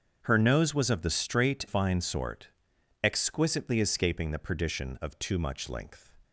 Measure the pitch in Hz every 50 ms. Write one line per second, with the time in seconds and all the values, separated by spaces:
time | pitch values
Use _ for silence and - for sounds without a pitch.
0 | _ _ _ _ _ - 117 110 110 117 135 156 165 151 147 147 127 107 117 92
1 | 85 82 - - - - - 120 123 139 139 - - - - 101 95 95 92 90
2 | 85 - - 71 64 58 55 _ - - _ _ _ _ _ _ _ _ _ _
3 | - 107 - - - - - - 156 156 - 151 - - 120 113 104 95 - -
4 | 92 87 85 - 82 78 76 78 - - - 78 85 80 - - 67 65 65 -
5 | - 78 - _ - - 104 87 82 69 67 - - - 62 57 50 - - -
6 | - - - - - _